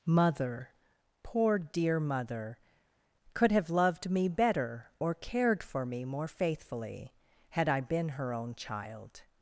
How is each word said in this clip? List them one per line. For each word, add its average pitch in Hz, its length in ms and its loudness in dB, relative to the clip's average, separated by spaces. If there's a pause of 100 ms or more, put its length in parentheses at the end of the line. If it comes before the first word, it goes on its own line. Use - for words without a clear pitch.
Mother 147 640 2 (540)
poor, 220 340 2
dear 165 420 0
mother! 120 580 -2 (760)
could 226 160 4
have 185 200 2
loved 180 380 2
me 185 200 2
better 156 580 0 (140)
or 165 140 0
cared 240 480 0
for 131 220 -4
me 123 200 -6
more 139 240 -6
faithfully 117 840 -4 (380)
had 165 180 0
I 139 120 2
been 165 300 -2
her 127 240 -4
own 117 200 -6
child. 107 680 -10 (200)